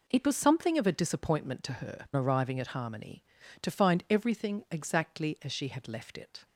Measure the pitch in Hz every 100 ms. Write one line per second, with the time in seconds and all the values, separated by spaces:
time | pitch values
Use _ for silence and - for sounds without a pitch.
0 | _ 254 285 - 285 330 349 320 196 156
1 | 170 - - 151 135 127 - 123 107 -
2 | - 139 131 131 127 131 123 135 120 107
3 | - - _ _ - - - - 190 180
4 | - 214 240 220 214 202 - 165 - 170
5 | 156 - 156 - 135 - 139 127 117 110
6 | - - - - -